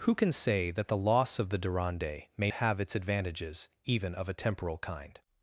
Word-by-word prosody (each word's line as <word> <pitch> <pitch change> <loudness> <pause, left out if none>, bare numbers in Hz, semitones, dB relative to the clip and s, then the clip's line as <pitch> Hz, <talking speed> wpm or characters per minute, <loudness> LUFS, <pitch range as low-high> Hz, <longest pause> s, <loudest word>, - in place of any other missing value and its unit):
Who 235 -1 +5
can 220 -6 +4
say 95 - +3
that 100 +3 -3
the 110 - +1
loss 115 +6 +4
of 115 -6 -1
the 100 0 0
Durande 90 -4 -3
may 100 0 +2
have 110 -2 +1
its 100 +3 -2
advantages 90 -5 -2 0.2
even 105 -8 0
of 95 +1 -6
a 95 - -3
temporal 90 -6 -2
kind. - - -9
95 Hz, 200 wpm, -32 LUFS, 90-110 Hz, 0.2 s, Who